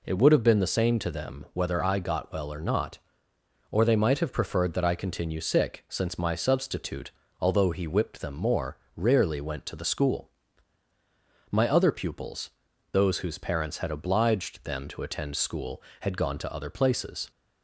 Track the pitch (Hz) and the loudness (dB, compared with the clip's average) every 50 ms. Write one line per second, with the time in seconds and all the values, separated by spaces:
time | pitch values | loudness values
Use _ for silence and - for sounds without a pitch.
0 | _ - 95 92 120 151 156 131 107 117 110 104 95 - - 113 113 120 120 113 | _ -2 0 6 6 6 6 8 6 6 6 6 4 2 2 2 2 2 2 0
1 | - 85 76 78 76 - 71 71 - - _ 90 90 85 87 85 76 95 98 101 | -2 -2 -4 -4 -8 -8 -10 -12 -14 -8 _ -2 0 0 0 0 0 0 0 0
2 | 90 92 82 76 - - - 80 76 73 73 76 80 107 131 90 71 69 - - | -2 -2 -2 -4 -4 -6 -8 -8 -6 -6 -6 -6 -4 -2 -2 -2 -2 -4 -8 -20
3 | _ _ _ _ _ _ _ _ _ _ _ _ _ _ - 107 110 110 113 107 | _ _ _ _ _ _ _ _ _ _ _ _ _ _ 2 4 4 4 4 4
4 | 107 117 139 - 170 131 - - 104 - - 95 90 87 82 92 85 87 90 - | 4 4 4 2 0 -2 0 -2 -2 0 2 0 0 2 0 0 2 2 0 0
5 | - 95 - - 85 80 80 80 - - - 165 80 - - - _ _ - - | -2 -4 -2 -2 -4 -2 -2 -4 -4 0 2 2 2 0 -4 -16 _ _ -4 -2
6 | 92 85 - - 87 85 82 82 - - 135 131 - - - - - - - 71 | -2 -2 -2 -2 -2 -2 -2 0 2 0 0 0 0 -6 -6 -6 -6 -6 -8 -8
7 | 65 - _ _ _ _ _ _ - 92 90 101 98 90 82 80 87 78 80 101 | -10 -12 _ _ _ _ _ _ 0 4 4 4 4 4 2 -2 -4 0 2 0
8 | - - - - - 73 71 73 95 117 123 82 65 67 - _ _ _ _ - | 0 0 -6 -10 -8 -8 -4 -2 0 2 2 0 0 -4 -8 _ _ _ _ -2
9 | 90 113 139 135 104 82 78 73 71 78 76 73 - - - 78 76 - - - | 0 2 4 4 2 2 0 -4 -4 -6 -6 -6 -8 -12 -12 -6 -6 -6 0 2
10 | 139 135 90 - - _ _ _ _ _ _ _ _ _ _ _ _ _ _ _ | 2 2 2 -2 -6 _ _ _ _ _ _ _ _ _ _ _ _ _ _ _
11 | _ _ _ _ _ _ _ _ _ _ - 104 117 101 123 170 180 160 - - | _ _ _ _ _ _ _ _ _ _ 0 2 2 4 4 4 4 4 2 0
12 | - 85 - - 65 55 - - - - _ _ _ _ _ _ _ _ - 98 | -6 -6 -6 -6 -8 -8 -8 -10 -12 -12 _ _ _ _ _ _ _ _ 2 2
13 | 101 98 90 - - 87 80 - - - 87 82 78 76 - - - 78 78 76 | 4 4 2 0 -4 -6 -6 -6 -4 -2 -2 -2 -2 -4 -4 -6 -4 -4 -4 -4
14 | - 90 95 104 117 117 113 98 - - - - - - 69 67 69 - - - | -2 0 2 2 4 2 2 0 -2 -10 -12 -12 -8 -8 -6 -6 -6 -8 -8 -8
15 | 71 - - - 76 73 71 - - - - 78 65 64 65 - - - - _ | -8 -6 -6 -6 -6 -6 -4 -4 -4 -4 -4 -6 -6 -6 -8 -10 -14 -20 -20 _
16 | - 98 92 - 90 71 71 73 - - - 73 76 76 - - 135 131 123 - | -6 -4 -2 0 -2 -2 -2 -4 -6 -6 -6 -6 -8 -8 -2 2 2 2 2 0
17 | - - - - - - _ _ _ _ _ _ | -4 -10 -10 -10 -12 -12 _ _ _ _ _ _